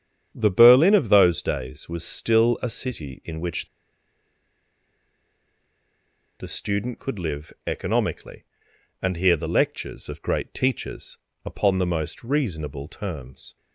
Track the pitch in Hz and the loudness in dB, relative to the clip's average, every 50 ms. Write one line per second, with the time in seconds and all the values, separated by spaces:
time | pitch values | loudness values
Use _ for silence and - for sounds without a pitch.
0 | _ _ _ _ _ _ _ 127 110 104 92 - 117 120 123 131 156 196 208 185 | _ _ _ _ _ _ _ 0 0 0 6 8 10 10 10 8 6 4 4 2
1 | 127 98 104 101 95 87 82 - - 82 76 71 64 65 73 - - - 85 82 | 4 6 6 8 8 6 4 0 -2 -2 -2 -2 -4 -8 -10 -12 -10 -6 -6 -6
2 | - - - - - 120 113 110 113 120 120 - - 117 - - - 127 120 - | -4 -4 -6 -6 0 2 4 4 4 4 2 0 -4 -6 -6 -4 -6 -6 -6 -6
3 | 78 69 65 - _ - 80 80 85 87 - - - _ _ _ _ _ _ _ | -8 -10 -10 -10 _ -8 -6 -4 -4 -4 -6 -6 -10 _ _ _ _ _ _ _
4 | _ _ _ _ _ _ _ _ _ _ _ _ _ _ _ _ _ _ _ _ | _ _ _ _ _ _ _ _ _ _ _ _ _ _ _ _ _ _ _ _
5 | _ _ _ _ _ _ _ _ _ _ _ _ _ _ _ _ _ _ _ _ | _ _ _ _ _ _ _ _ _ _ _ _ _ _ _ _ _ _ _ _
6 | _ _ _ _ _ _ _ _ - - - - _ - 101 101 104 123 120 _ | _ _ _ _ _ _ _ _ -8 -8 -8 -6 _ -2 -2 -2 -2 -4 -8 _
7 | - 139 117 98 85 80 73 73 76 - - _ _ 85 80 - - 92 107 120 | -8 -8 -6 -4 -4 -4 -4 -4 -8 -14 -20 _ _ -6 -6 -4 -2 0 0 0
8 | 110 87 76 - - - 50 - _ _ _ _ _ _ _ _ _ _ _ _ | 0 0 -4 -6 -14 -16 -16 -16 _ _ _ _ _ _ _ _ _ _ _ _
9 | - 92 92 85 92 92 85 76 80 80 87 120 147 - _ - - 69 57 - | -4 -4 -2 2 2 2 2 2 0 -2 0 0 0 0 _ -12 -10 -10 -10 -10
10 | - - 73 - - - 82 76 - _ _ - 123 135 - - - 65 57 55 | -10 -10 -10 -8 -4 -2 -2 -2 -4 _ _ -2 -2 -2 -2 -4 -10 -10 -10 -10
11 | - - - _ _ _ _ _ _ - - - - 101 95 92 92 87 85 80 | -12 -14 -16 _ _ _ _ _ _ -12 -6 0 0 2 2 2 0 0 0 -2
12 | 78 82 - - - 117 139 151 139 104 82 78 78 71 73 71 71 73 - - | -4 -6 -8 -14 -6 -4 -2 -2 -2 -4 -4 -6 -8 -8 -6 -8 -10 -10 -10 -6
13 | 104 98 82 71 64 64 67 - - - - _ _ _ | -6 -6 -6 -6 -10 -12 -16 -18 -20 -20 -20 _ _ _